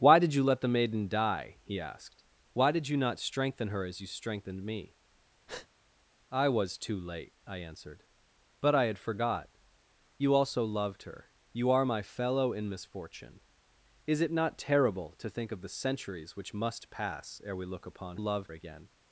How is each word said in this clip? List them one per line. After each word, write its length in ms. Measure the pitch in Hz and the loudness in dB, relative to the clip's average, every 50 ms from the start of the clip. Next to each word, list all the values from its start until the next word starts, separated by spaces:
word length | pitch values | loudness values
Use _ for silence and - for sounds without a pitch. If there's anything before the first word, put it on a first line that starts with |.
"'Why 160 | 120 139 156 | 12 12 10
did 160 | 170 175 160 143 | 10 8 4 4
you 100 | 139 135 | 4 4
let 180 | 135 131 - | 4 4 4
the 60 | - | 2
maiden 400 | 123 120 120 120 113 110 110 104 | 2 4 4 4 4 2 -2 -2
die?' 500 | 92 107 107 110 107 95 78 62 55 - - | 0 0 0 0 0 0 -2 -6 -10 -14 -18
he 180 | _ - 101 92 | _ -6 -4 -4
asked; 440 | 80 65 50 - - - _ _ _ _ _ _ _ _ _ | -4 -6 -10 -12 -16 -20 _ _ _ _ _ _ _ _ _
'why 180 | 120 131 143 | 4 4 4
did 180 | 156 170 151 131 | 4 2 -2 0
you 80 | 147 | 0
not 220 | 143 131 123 104 - | 0 0 0 -2 -4
strengthen 480 | - - - 139 135 135 - - 117 | -8 -4 -2 0 -2 -2 -2 -4 -6
her 180 | 101 104 98 92 | -4 -2 -2 -4
as 160 | 92 90 - | -4 -6 -10
you 60 | 98 | -12
strengthened 580 | - - - - 113 107 101 - 98 95 95 95 | -12 -12 -8 -6 -6 -6 -6 -6 -8 -8 -6 -6
me?' 300 | 107 110 104 - - _ _ _ _ _ _ _ _ _ _ _ - - - - _ _ _ _ _ _ _ _ _ _ _ _ _ | -6 -6 -6 -8 -12 _ _ _ _ _ _ _ _ _ _ _ -14 -14 -14 -14 _ _ _ _ _ _ _ _ _ _ _ _ _
"'I 160 | 127 131 143 143 | -2 2 2 4
was 300 | 127 110 101 90 - - | 4 2 0 0 -4 -8
too 200 | - - 107 95 | -6 -4 -4 -4
late,' 360 | 87 87 85 85 69 - _ _ _ | -4 -6 -8 -8 -8 -12 _ _ _
I 120 | - 98 90 | -10 -8 -8
answered. 460 | 87 82 82 - - 76 76 - _ _ _ _ _ _ _ _ _ _ _ _ | -8 -10 -12 -12 -14 -16 -16 -16 _ _ _ _ _ _ _ _ _ _ _ _
'But 120 | - 143 147 | 0 2 4
I 120 | 139 123 | 4 2
had 120 | 113 104 - | 2 0 -2
forgot. 520 | - - 107 101 117 120 104 85 73 - _ _ _ _ _ _ _ _ _ _ _ _ _ | -4 -6 -2 0 0 0 0 -2 -6 -12 _ _ _ _ _ _ _ _ _ _ _ _ _
You 180 | _ 143 139 139 | _ 2 4 6
also 300 | 139 139 - - 127 117 | 6 4 2 0 0 0
loved 380 | 110 104 104 104 101 98 - | 0 0 0 -2 -2 -4 -8
her. 240 | - 92 - - - _ _ _ _ _ | -14 -14 -14 -16 -18 _ _ _ _ _
You 180 | _ 117 123 123 | _ 0 4 4
are 140 | 127 131 135 | 6 6 4
my 180 | 127 113 107 | 2 0 -2
fellow 520 | 101 - - - 123 123 131 135 131 127 101 | -4 -6 -6 -4 -2 0 2 2 0 0 0
in 160 | 104 107 101 | -2 -4 -4
misfortune. 720 | 98 92 - _ - 98 82 - - - - 60 - 98 _ _ _ _ _ _ _ _ _ _ _ _ _ | -6 -8 -10 _ -12 -12 -12 -12 -14 -16 -18 -18 -20 -20 _ _ _ _ _ _ _ _ _ _ _ _ _
Is 160 | - 156 147 | -2 0 0
it 100 | 165 147 | 0 0
not 260 | 165 160 165 160 - - | 0 0 0 -2 -4 -6
terrible 560 | - - 147 143 135 113 90 95 82 78 - _ | -2 2 4 4 4 4 2 -2 -8 -10 -12 _
to 100 | - 107 | -10 -6
think 240 | - 117 117 107 | -6 -6 -6 -6
of 80 | 110 92 | -8 -8
the 80 | 90 95 | -8 -10
centuries 680 | - - - 131 135 131 - - 95 85 78 82 - 98 | -10 -4 -2 -2 -2 -2 -6 -8 -8 -8 -10 -10 -12 -12
which 160 | 95 - - | -12 -8 -6
must 360 | 104 113 117 - - - _ | -4 -4 -4 -4 -8 -16 _
pass 520 | - - 107 98 80 69 - - - - - | -8 -6 -6 -6 -6 -8 -12 -14 -18 -12 -8
ere 120 | 104 98 | -8 -6
we 100 | 92 92 | -6 -6
look 200 | 90 92 92 - | -6 -8 -8 -10
upon 300 | 92 - - 95 90 90 | -14 -12 -10 -10 -10 -8
loved 380 | 101 104 104 104 101 98 - | -4 -2 -2 -2 -2 -4 -8
again? 380 | 82 82 85 82 78 78 80 - _ _ _ _ | -14 -14 -12 -14 -14 -16 -18 -20 _ _ _ _